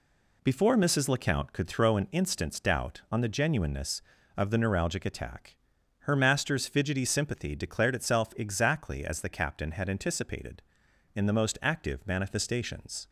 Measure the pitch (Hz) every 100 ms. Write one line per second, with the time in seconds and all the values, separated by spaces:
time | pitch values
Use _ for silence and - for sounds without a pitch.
0 | _ _ _ _ - - 208 254 175 -
1 | 139 127 - 73 69 - 90 - 113 107
2 | 95 165 185 - 78 - 104 73 62 -
3 | _ 113 120 104 156 139 78 69 69 -
4 | - _ _ - 101 113 113 90 85 92
5 | 95 - 60 - - _ _ _ _ _
6 | - 143 131 143 - 135 - 139 143 135
7 | 123 - 147 - 76 73 85 - 117 131
8 | - 117 110 - 107 98 117 156 - 69
9 | - 82 95 - 78 - 78 82 95 95
10 | 175 - - - 57 - _ _ _ _
11 | _ - 101 107 110 - 135 165 - 67
12 | 101 92 98 104 - 120 - 92 - -
13 | -